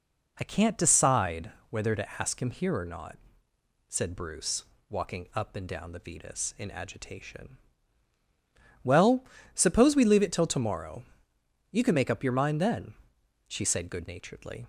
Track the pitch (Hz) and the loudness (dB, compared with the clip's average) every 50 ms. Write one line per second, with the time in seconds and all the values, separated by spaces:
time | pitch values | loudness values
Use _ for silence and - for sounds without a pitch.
0 | _ _ _ _ _ _ _ - - - - - 214 226 - - 175 - - - | _ _ _ _ _ _ _ -12 -12 -4 2 2 2 2 2 2 4 4 6 6
1 | - 139 131 117 95 90 82 82 82 - - _ _ _ - 110 104 113 110 98 | 6 4 4 4 2 0 -4 -6 -10 -12 -16 _ _ _ -6 -2 0 0 0 -2
2 | 101 - - - - - - - 131 123 - - 180 190 160 101 87 85 82 82 | -4 -8 -6 -6 -6 -6 -4 -4 -4 -6 -4 -4 -4 -2 -2 -4 -4 -6 -8 -10
3 | 78 82 82 - - - _ _ _ _ _ _ _ _ _ _ _ _ - - | -12 -12 -16 -18 -20 -20 _ _ _ _ _ _ _ _ _ _ _ _ -4 -4
4 | 113 87 87 - 87 80 78 71 - - - - - _ _ _ _ _ 107 92 | -4 -4 -4 -8 -8 -8 -8 -8 -6 -6 -6 -6 -8 _ _ _ _ _ -6 -6
5 | 85 - - 90 87 - - 110 104 - - 104 95 85 92 80 82 85 82 90 | -4 -4 -8 -10 -12 -6 -6 -6 -6 -4 -8 -10 -8 -8 -8 -8 -8 -12 -14 -12
6 | _ 87 82 90 - - - - - - - - 107 98 - 85 90 101 - - | _ -14 -14 -14 -14 -14 -8 -6 -6 -8 -6 -10 -12 -10 -10 -10 -12 -12 -12 -16
7 | - - 98 98 - - - - - - 131 - _ _ _ _ _ _ _ _ | -14 -14 -14 -14 -16 -16 -16 -16 -18 -18 -20 -20 _ _ _ _ _ _ _ _
8 | _ _ _ _ _ _ _ _ _ _ _ _ _ - _ _ - 123 135 160 | _ _ _ _ _ _ _ _ _ _ _ _ _ -20 _ _ 0 4 6 8
9 | 190 226 262 254 - - - - - - _ - - 190 - 214 247 302 294 285 | 8 6 4 2 -2 -12 -20 -20 -20 -14 _ 2 2 2 6 8 6 6 8 6
10 | 247 208 208 202 208 175 - - 170 160 - 143 117 107 95 82 80 80 78 117 | 6 6 6 4 4 2 0 0 0 0 0 -2 0 -2 -2 -4 -8 -12 -14 -14
11 | - - - _ _ _ _ _ _ _ _ _ _ _ - 214 247 - 180 139 | -16 -18 -20 _ _ _ _ _ _ _ _ _ _ _ -2 0 2 4 2 2
12 | 123 - 117 - - 131 123 131 139 147 151 151 175 233 196 95 - 110 - - | 2 2 0 0 0 0 0 2 0 0 0 0 0 0 0 -2 -6 -12 -16 -20
13 | - _ _ _ _ _ _ _ _ _ - - 107 - - 92 87 87 - 87 | -20 _ _ _ _ _ _ _ _ _ -8 -4 -2 -2 -2 -2 -4 -6 -8 -8
14 | 85 - 85 90 - - - - - - - - 120 | -8 -10 -12 -12 -12 -14 -16 -14 -12 -12 -12 -12 -12